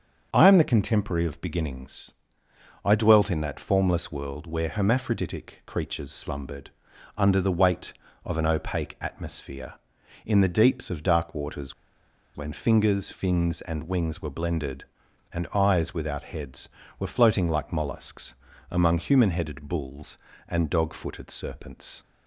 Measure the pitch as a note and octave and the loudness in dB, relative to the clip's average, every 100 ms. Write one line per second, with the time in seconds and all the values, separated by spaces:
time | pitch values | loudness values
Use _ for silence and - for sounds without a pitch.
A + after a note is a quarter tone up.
0 | _ _ _ A#2 F3 F#3+ D3+ A2+ - A2 | _ _ _ 6 8 8 6 2 2 0
1 | - E2+ E2+ - E2 E2 D#2 B1+ C2 - | 0 0 -2 -4 -6 -2 -4 -6 -10 -10
2 | - _ _ _ _ _ - _ - G#2+ | -10 _ _ _ _ _ -20 _ 0 4
3 | G#2+ G#2+ G2+ D#2+ D2 - - G2 F#2+ F2 | 6 6 6 0 -2 -6 0 2 4 0
4 | - D2 C#2 C#2+ D#2 D#2+ D#2+ G#2+ G2+ B2+ | -2 -6 -6 -8 -6 -4 -2 0 2 0
5 | - A2 F2 D#2+ - - - F#2 D#2 - | -2 -4 -4 -6 -12 -20 -8 -6 -4 -8
6 | C#2+ - - C#2+ C2+ C#2 - _ _ - | -6 -6 -4 -6 -6 -10 -14 _ _ -20
7 | - - G2+ F#2+ F#2 F2 F#2 F2 - - | -18 2 4 4 2 4 4 2 -8 -16
8 | _ _ - D#2+ D#2+ D#2+ - E2+ D#2 - | _ _ -6 -2 0 0 -2 -6 -6 -8
9 | - - E2+ - - C2+ C2 - _ _ | -10 -8 -6 -6 -8 -12 -12 -16 _ _
10 | _ - - G2+ F#2+ F2 B2 B2+ - E2 | _ -18 2 4 4 6 4 4 -6 -4
11 | D#2+ E2+ E2 D2+ D2 D2 C#2 - _ _ | 2 2 0 -6 -6 -6 -10 -14 _ _
12 | _ _ _ - D2+ D2 A#2 A2 G#2 G2 | _ _ _ -8 -8 -2 2 4 4 0
13 | - - F#2+ F2+ E2+ E2 - D#2 D#2+ F#2 | -2 -2 0 2 2 -2 -4 -6 -2 -2
14 | E2 D2+ D2+ C#2+ E2+ E2+ D2 B1+ - _ | -2 -4 -8 -4 -2 -2 -2 -8 -14 _
15 | _ _ _ F2 E2+ G2+ G2 F2+ D#2+ E2+ | _ _ _ -8 -2 2 2 2 0 -4
16 | D2+ D2 - E2 C#2 - - - - - | -4 -6 -6 -10 -8 -12 -16 -20 -20 -8
17 | F#2+ - A#2 G#2 E2+ D#2 - E2 D2 - | -6 4 4 4 0 0 -2 -4 -4 -6
18 | - - - - _ - - F#2 E2+ E2+ | -10 -8 -12 -12 _ -20 -6 2 2 2
19 | - C3+ G#2+ D#2+ D#2 C#2 C#2+ E2 C2+ C#2 | 2 4 4 2 -4 -6 -6 -6 -6 -10
20 | D2 - _ - - F2 D#2 E2+ D#2+ - | -12 -14 _ -20 -4 -2 2 0 0 -4
21 | D2 - - - D2 - C#2+ C2 - - | -10 -10 -10 -6 -6 -8 -12 -12 -10 -12
22 | _ _ | _ _